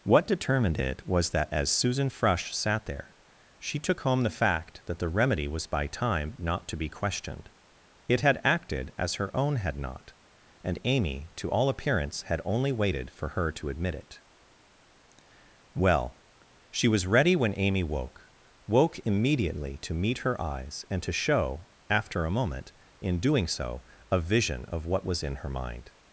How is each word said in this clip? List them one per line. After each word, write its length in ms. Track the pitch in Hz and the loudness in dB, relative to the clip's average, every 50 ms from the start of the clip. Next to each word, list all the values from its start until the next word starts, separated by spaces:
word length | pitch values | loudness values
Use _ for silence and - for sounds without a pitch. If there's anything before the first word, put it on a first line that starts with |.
| _ | _
What 220 | 98 113 151 170 | 6 6 6 6
determined 540 | - 202 175 - - 135 131 117 90 78 - | 4 -2 -2 2 0 2 4 4 2 2 2
it 280 | 65 65 65 - - | 0 -2 -2 -6 -2
was 220 | - 92 87 82 - | 2 2 2 2 2
that 200 | - 80 76 - | 0 0 0 0
as 180 | 78 76 71 - | 0 -2 0 0
Susan 400 | - - - 123 123 139 139 131 | 0 0 0 0 0 0 -2 -2
Frush 440 | - - - 107 90 92 - - - | -2 0 2 2 2 2 -2 -6 -6
sat 340 | - - 107 107 110 - | -4 -2 -2 -2 -2 -4
there, 280 | - 71 71 - - - - - - - - - - - - | -6 -10 -10 -10 -14 -20 -20 -20 -20 -20 -20 -20 -20 -20 -12
she 180 | - - - | -10 -6 -6
took 240 | 147 - - 180 - | -4 -2 -2 -2 0
home 220 | - 135 127 131 123 | 2 0 2 2 2
the 80 | 107 | 0
fact 500 | - - 120 101 87 80 80 - - - - | 2 2 2 2 2 0 -4 -10 -18 -14 -8
that 120 | - 87 | -8 -4
the 120 | - 90 82 | -2 -2 0
remedy 380 | 82 101 120 139 107 76 71 | 2 2 2 2 2 0 -2
was 200 | 71 76 82 - | -4 -4 -6 -4
by 180 | - - 76 73 | -2 -2 -2 -2
time 480 | 71 - - 123 120 98 78 76 76 71 - | -4 -4 -4 -2 0 0 0 -2 -4 -6 -4
not 280 | 82 82 85 - - - | -2 -2 -2 -2 -4 -8
to 80 | - | -6
be 120 | 78 82 78 | -6 -6 -6
questioned. 640 | - - - 101 - - - - - - - - - - _ _ _ _ _ _ - - - | -6 -4 -4 -4 -4 -4 -8 -8 -12 -12 -14 -18 -20 -20 _ _ _ _ _ _ -20 -16 0
It 140 | - 123 120 | 0 2 4
had 220 | 123 143 135 - - | 4 4 2 4 2
acted 480 | 135 156 165 - - - 67 65 69 - | 2 2 2 -2 -4 -4 -4 -4 -6 -4
as 180 | - - 87 - | -4 -4 -4 -2
her 200 | - 101 95 - | -4 -4 -2 -2
own 220 | - 139 147 147 | -2 0 0 0
had 200 | 120 95 80 69 | 0 -2 -2 -4
not, 360 | 71 69 64 65 - - - - - - - - - - - - - - | -4 -6 -6 -8 -10 -16 -20 -20 -20 -20 -20 -20 -20 -20 -20 -20 -8 -4
and 160 | 90 87 - - | -4 -4 -2 0
Amy, 460 | 123 135 135 98 76 67 67 73 - - | 0 0 2 0 0 -2 -6 -8 -12 -12
to 160 | - - 85 | -8 -4 -2
all 180 | - 104 127 139 | 0 2 2 0
appearance, 540 | 127 - - 147 127 87 71 71 - - - | 0 -2 0 0 0 2 0 -2 -6 -10 -4
had 180 | - 85 80 - | -4 -4 -4 -2
only 260 | 90 101 120 135 139 | -2 -2 0 0 0
waited 400 | 131 110 104 98 78 67 64 64 | 0 2 2 0 0 0 -4 -8
for 180 | - - - 71 | -8 -8 -8 -4
her 220 | - 92 85 80 76 | -2 -2 -2 -2 -2
to 160 | - - 73 | -4 -6 -6
admit 260 | 69 78 87 90 78 | -4 -2 -2 -4 -4
it. 260 | 71 - _ - - _ _ _ _ - _ - _ _ _ _ _ _ _ _ - _ _ - - - - - - - - - _ - - - | -6 -12 _ -20 -20 _ _ _ _ -20 _ -20 _ _ _ _ _ _ _ _ -20 _ _ -20 -20 -20 -20 -20 -20 -20 -20 -20 _ -20 -10 0
Well, 420 | - 92 95 85 69 62 64 - - - - _ _ - _ - - - - | 4 6 6 6 4 2 -2 -10 -14 -20 -20 _ _ -20 _ -20 -20 -20 -10
she 160 | - - - | -4 2 4
was 180 | 117 107 104 90 | 4 4 4 4
ready 300 | 92 104 123 147 175 185 | 6 6 6 6 6 4
when 220 | 165 123 104 95 | 4 2 0 2
Amy 260 | - 98 98 95 95 90 | 2 2 2 2 2 0
woke 420 | 76 76 67 62 62 - - - - - - - - - - - - | 0 -2 -4 -4 -6 -12 -20 -20 -20 -20 -20 -20 -20 -20 -16 -4 2
woke 300 | 104 127 156 165 - - | 4 4 4 4 0 -4
immediately 800 | - 113 101 98 110 135 151 131 101 78 - 78 71 69 69 69 | -2 0 2 2 4 2 2 2 0 -2 -2 -4 -6 -6 -8 -10
to 160 | - - 82 | -6 -4 -2
meet 240 | 82 92 113 127 - | 0 0 0 -2 0
her 200 | - 127 123 - | -2 -2 -2 0
eyes 460 | 82 78 69 67 65 71 - - - - | -2 -4 -4 -6 -8 -10 -12 -14 -6 -4
and 100 | 101 90 | -4 -2
to 100 | - - | -2 -2
show, 540 | 82 - - - 147 123 82 64 67 80 - - - - - - | -4 -2 0 2 2 2 2 0 -2 -6 -12 -18 -20 -20 -2 0
after 360 | 104 107 - - - 95 82 | 0 0 0 -2 -2 -2 0
a 60 | 80 | 0
moment, 400 | 90 120 131 87 69 64 - - - - - - - - | 0 0 0 -2 -4 -6 -10 -14 -20 -20 -20 -20 -16 -6
in 180 | - 95 90 87 | -2 0 0 2
doing 280 | 90 135 156 127 90 | 2 4 4 4 2
so, 340 | 82 - - 71 60 60 62 - - - - - - | 0 -2 -4 -4 -6 -6 -8 -12 -18 -20 -20 -2 0
a 80 | 98 92 | 0 0
vision 460 | 80 85 104 120 107 - 73 62 62 | 2 2 2 2 2 0 -4 -6 -6
of 180 | - - 82 76 | -6 -6 -6 -2
what 200 | 82 92 95 - | -2 -2 -2 0
was 180 | 98 90 - - | -2 -4 -4 -4
in 120 | 69 69 | -4 -6
her 120 | 69 - 67 | -6 -6 -6
mind. 420 | 67 65 64 62 58 58 - - - _ _ _ | -6 -4 -6 -6 -8 -10 -14 -16 -20 _ _ _